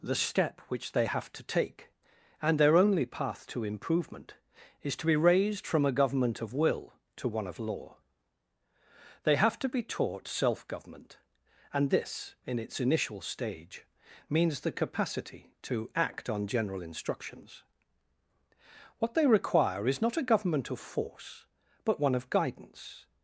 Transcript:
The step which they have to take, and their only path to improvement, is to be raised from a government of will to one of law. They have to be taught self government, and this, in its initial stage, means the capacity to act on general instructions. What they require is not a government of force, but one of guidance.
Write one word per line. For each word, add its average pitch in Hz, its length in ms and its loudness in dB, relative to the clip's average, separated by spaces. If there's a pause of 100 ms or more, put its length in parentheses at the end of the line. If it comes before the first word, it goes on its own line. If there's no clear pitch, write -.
The 123 120 -2
step - 460 0
which - 320 -6
they 120 120 4
have 107 300 -2
to - 100 -14
take, - 460 -2 (520)
and 156 160 2
their 151 200 8
only 190 260 4
path - 440 -6
to 113 180 -4
improvement, 107 680 -4 (460)
is 143 140 -4
to - 100 -8
be 156 120 4
raised 190 480 4
from 151 180 2
a 139 80 2
government 127 480 2
of 107 140 -6
will 131 400 0 (240)
to 131 100 -4
one 107 180 -2
of 90 140 -8
law. 95 380 -6 (1300)
They 151 120 4
have 202 240 0
to 262 80 -2
be 247 160 -2
taught 98 420 -4
self - 420 -2
government, - 500 -14 (560)
and 143 160 2
this, - 460 -2 (100)
in 123 120 -4
its 113 220 -6
initial 123 400 0
stage, 92 640 -8 (460)
means 156 320 2
the 156 100 -2
capacity - 840 -4 (100)
to 113 320 -4
act - 340 -2
on 104 180 0
general 98 340 -2
instructions. - 840 -10 (1400)
What 233 160 -2
they 311 120 4
require 117 580 4
is 135 140 2
not 233 160 0
a 311 80 -2
government 175 460 2
of 127 100 -4
force, - 680 -8 (380)
but 214 160 0
one 135 160 4
of 123 140 -4
guidance. - 760 -4 (180)